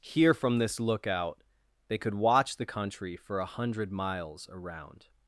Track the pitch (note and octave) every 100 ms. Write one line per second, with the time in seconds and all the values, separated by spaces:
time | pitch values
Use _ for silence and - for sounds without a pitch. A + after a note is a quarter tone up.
0 | - D#3 E3 D#3+ B2+ A#2+ A2+ - A2+ A2
1 | G#2+ F#2 E2+ - _ _ _ _ _ A2
2 | A2+ G2+ A2 B2+ C3+ - - G#2+ G2+ -
3 | F#2 F2 - G2 F#2 - A#2+ A2 G2+ F#2+
4 | F#2+ F#2 D#2+ D#2 - F#2 F2 D#2+ D2 -
5 | _ _